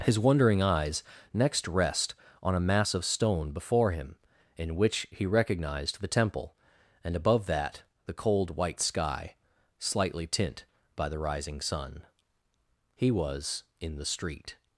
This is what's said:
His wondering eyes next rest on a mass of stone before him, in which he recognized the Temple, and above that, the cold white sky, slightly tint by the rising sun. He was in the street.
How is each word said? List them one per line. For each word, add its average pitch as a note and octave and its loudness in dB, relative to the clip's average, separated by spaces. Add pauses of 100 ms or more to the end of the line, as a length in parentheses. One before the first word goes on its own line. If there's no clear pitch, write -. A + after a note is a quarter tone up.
His A2+ 4
wondering A2+ 6
eyes D#2 2 (300)
next B2 0
rest F2 0 (260)
on F#2 2
a F2+ 2
mass G2 2
of F2+ -2
stone E2+ 0
before A2+ 2
him, D2 -6 (420)
in E2 -4
which G#2+ 2
he - -4
recognized E2+ 0
the - -6
Temple, - 0 (480)
and E2+ -2
above G2 2
that, D2 -2 (220)
the - -10
cold G2 0
white E2+ -2
sky, D#2 -4 (420)
slightly F2 -2
tint - -2 (300)
by D2+ -2
the D#2 -4
rising D2 -4
sun. C#2 -6 (920)
He B2+ 4
was D2+ -2 (180)
in D#2+ -6
the C#2+ -8
street. - -6 (220)